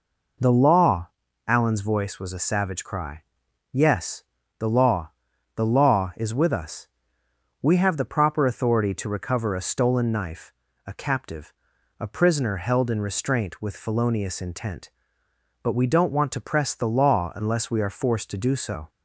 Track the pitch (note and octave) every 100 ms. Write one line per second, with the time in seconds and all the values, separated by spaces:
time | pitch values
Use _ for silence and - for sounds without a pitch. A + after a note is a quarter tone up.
0 | _ _ _ _ B2+ B2 C#3 F3 E3 F2
1 | F2 _ _ _ - A#2+ A#2 G#2+ G2+ G#2
2 | G2+ - F#2 F2+ - G#2 G2 F#2 - F#2+
3 | D2+ D#2 _ _ _ _ _ B2+ D3+ G2+
4 | - - _ _ _ _ A2 A#2 B2+ F#2
5 | D#2+ _ _ _ _ - A2+ B2 C#3+ G#2+
6 | F#2 - A2 A#2+ D#3+ G#2+ D#2+ - - _
7 | _ _ _ _ _ _ C#3 F3 F#3+ D#3
8 | B2 - D3+ D3+ C3+ - A#2+ A#2 G#2 F#2+
9 | A2 G2+ - B2+ A2 F#2 - - B2 B2+
10 | A#2+ A2 F2 E2+ - _ _ _ - -
11 | - C3+ - D#2 D2 _ _ _ _ _
12 | - - F3 D3+ A#2+ F#2+ F#2 B2+ A#2+ A2
13 | G2+ - - B2+ F#2+ - G#2+ - - A2
14 | A#2+ A2+ F#2+ - F2+ E2+ A2 D#2 - _
15 | _ _ _ _ _ _ A#2+ A2+ B2+ D#3+
16 | F3 C#3 C#3+ B2 - D3+ C#3 - A#2 A#2
17 | C#3+ G#2+ F2 G2 G#2+ A2+ - A2+ G2+ -
18 | B2+ A2 - G2 B2 C3+ - F2 D#2+ _